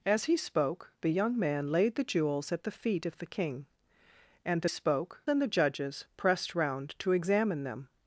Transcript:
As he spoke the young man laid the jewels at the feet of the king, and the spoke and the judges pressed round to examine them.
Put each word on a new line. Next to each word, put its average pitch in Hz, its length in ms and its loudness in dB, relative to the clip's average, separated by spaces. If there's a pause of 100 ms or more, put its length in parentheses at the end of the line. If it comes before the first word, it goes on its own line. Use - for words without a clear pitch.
As 208 200 2
he 330 100 4
spoke 156 560 -2 (100)
the 165 100 2
young 214 260 2
man 147 340 0
laid 196 240 2
the 277 80 -2
jewels 147 480 0
at 165 120 -4
the 214 80 -4
feet 196 340 -2
of 170 120 -4
the 170 100 -10
king, 147 400 -4 (760)
and 170 200 0
the 175 60 2
spoke - 640 -2
and 285 140 2
the 269 60 0
judges 139 580 -2 (100)
pressed 180 400 0
round 143 440 -2
to 185 120 0
examine 180 520 2
them. 131 260 -8 (160)